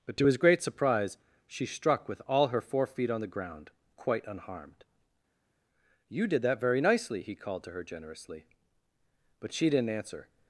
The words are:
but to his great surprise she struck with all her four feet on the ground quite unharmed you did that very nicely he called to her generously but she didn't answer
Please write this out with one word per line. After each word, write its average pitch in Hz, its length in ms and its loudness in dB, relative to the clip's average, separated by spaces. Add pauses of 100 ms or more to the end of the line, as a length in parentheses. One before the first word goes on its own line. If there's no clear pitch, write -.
but - 120 -8
to 143 100 6
his 135 120 6
great 170 260 6
surprise 117 540 0 (300)
she - 180 -6
struck - 420 0
with - 200 -8
all 135 220 4
her 120 120 0
four 135 260 0
feet 120 240 -2
on 113 100 -2
the 107 60 -6
ground 87 440 -8 (260)
quite 117 300 -2
unharmed 90 580 -12 (1200)
you 185 180 -2
did 147 160 0
that 123 160 2
very 123 220 2
nicely 175 420 2
he 101 140 -8
called 95 280 -6
to 90 60 -12
her 87 140 -8
generously 80 600 -12 (920)
but - 140 -10
she 160 160 2
didn't 123 220 4
answer 101 380 -8 (200)